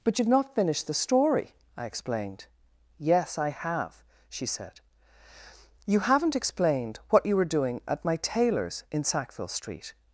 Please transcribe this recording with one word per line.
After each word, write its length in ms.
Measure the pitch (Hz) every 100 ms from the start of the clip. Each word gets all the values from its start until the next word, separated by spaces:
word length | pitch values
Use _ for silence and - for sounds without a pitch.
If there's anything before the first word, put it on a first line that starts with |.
"But 160 | - -
you've 100 | 226
not 280 | 262 269 -
finished 320 | 185 147 -
the 60 |
story!" 600 | 151 - 254 302 277 - _ _ -
I 80 | 120
explained. 640 | - - 113 101 95 - _ _ _ _ _
"Yes, 400 | 147 175 160 -
I 120 | 151
have," 540 | 139 165 165 90 - _ _ _
she 160 | - 127
said. 340 | - 90 - _ _ _ _ - - - - - _
"You 140 | - 208
haven't 360 | 214 269 330 277
explained 640 | - - 170 139 117 107 -
what 160 | 214 202
you 100 | 196
were 80 |
doing 360 | 175 156 131 123 -
at 180 | 147
my 120 | 175 165
tailor's 680 | - 226 240 160 87 - _
in 120 | 151
Sackville 440 | 139 156 127 - 90
Street." 480 | - - 85 - - _